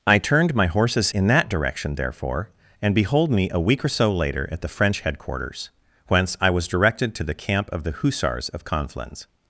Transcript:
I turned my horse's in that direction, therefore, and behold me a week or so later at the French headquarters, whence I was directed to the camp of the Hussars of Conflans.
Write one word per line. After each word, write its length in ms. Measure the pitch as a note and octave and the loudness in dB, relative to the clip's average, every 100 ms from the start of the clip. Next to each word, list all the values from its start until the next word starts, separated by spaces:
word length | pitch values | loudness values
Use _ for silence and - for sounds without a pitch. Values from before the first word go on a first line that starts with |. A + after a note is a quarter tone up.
| - | 4
I 100 | G#2 | 2
turned 380 | - D3 E3+ | 4 2 2
my 100 | B2 | 2
horse's 460 | F2+ E2+ A#2 A#2+ G#2 | 2 2 2 2 0
in 160 | G2+ F#2+ | 2 4
that 220 | C#3 - | 2 2
direction, 460 | E2 C#2 - D#2 C#2+ | -2 -2 -4 -6 -4
therefore, 540 | B1+ - C2 C2+ G#2 _ _ _ | -6 -6 -4 -4 -6 _ _ _
and 140 | G#2 G2 | 0 2
behold 340 | G2+ C#3 E3 | 2 2 2
me 200 | G#2+ F#2 | 2 2
a 80 | F2 | 0
week 240 | E2+ C3+ | 2 2
or 60 | D3+ | 0
so 220 | - A2 | 2 2
later 360 | F#2 D2 C2+ D2 | 2 -2 -2 -6
at 120 | E2 | -6
the 80 | D2+ | -8
French 320 | - G2+ G#2 | 0 0 0
headquarters, 680 | D#2 C#2+ - B1+ B1+ - - _ _ _ - | -4 -6 -8 -8 -8 -10 -16 _ _ _ 2
whence 300 | F#2 F#2 - | 2 2 0
I 100 | F#2+ | 2
was 180 | F2+ E2 | 2 0
directed 460 | F2+ G#2 - A#2+ - | 2 2 2 -6 -4
to 80 | |
the 100 | D#2 | -6
camp 360 | D2+ - G2 G#2+ | -4 -2 -2 -2
of 120 | F2 | -6
the 80 | D#2+ | -6
Hussars 560 | D#2 C#3+ - C2+ A#1+ - | -2 -2 0 -2 -2 -8
of 140 | C#2+ | -10
Conflans. 640 | - D#2 C2+ - A#1+ - - _ | -4 -4 -4 -8 -10 -14 -20 _